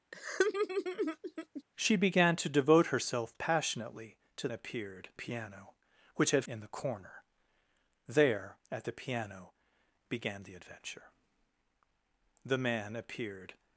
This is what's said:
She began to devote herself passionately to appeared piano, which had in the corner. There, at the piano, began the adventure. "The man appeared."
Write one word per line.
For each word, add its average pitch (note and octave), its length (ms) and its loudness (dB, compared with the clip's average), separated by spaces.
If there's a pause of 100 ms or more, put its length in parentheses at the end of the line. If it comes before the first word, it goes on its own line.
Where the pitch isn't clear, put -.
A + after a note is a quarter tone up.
(1700)
She - 220 2
began F3 400 6
to - 120 -4
devote D3 380 8
herself A#2+ 500 -2
passionately A#2+ 800 -2 (200)
to - 140 -4
appeared G2+ 600 -8
piano, G#2+ 600 -10 (420)
which D#3 160 4
had C#3 140 4
in A2+ 140 -8
the G#2+ 80 -14
corner. G#2 560 -6 (840)
There, A2+ 500 2 (120)
at A#2 160 -6
the A#2+ 80 -4
piano, G2+ 600 -8 (560)
began G#2 360 -4
the F#2 100 -16
adventure. - 580 -16 (1300)
"The B2+ 140 2
man A#2 400 -2
appeared." G2 580 -8 (220)